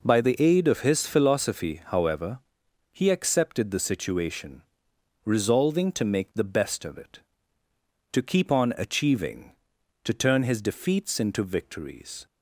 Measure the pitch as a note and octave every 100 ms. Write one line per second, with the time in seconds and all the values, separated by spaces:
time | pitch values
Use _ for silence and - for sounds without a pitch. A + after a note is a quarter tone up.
0 | - A#2 A#2+ B2 D#3 F3+ D#3+ A2 B2+ D#3
1 | - D#3 C#3 C#3 - G#2 E2+ D#2 - F#2
2 | E2 D#2 E2+ B2 _ _ _ _ _ -
3 | F#3+ F3+ - - D#3+ - G#2+ F#2+ - G2
4 | - F2+ E2 - C#2+ C2+ _ _ _ _
5 | _ _ A2 G#2+ G2+ A#2+ D3 D#3 F#3 -
6 | G#2+ G2 F#2 A2 G2 F#2+ G2 - - C#2+
7 | - - _ _ _ _ _ _ _ _
8 | _ C3 B2+ F#3 F3+ C3+ B2 - G#2 -
9 | D3 B2 D2+ A1+ - _ _ _ _ _
10 | - A2+ C3 C3 B2+ A#2 G#2 - - F#3+
11 | - - G#2+ G2 F#2+ F2+ - - C#2+ -
12 | - - - _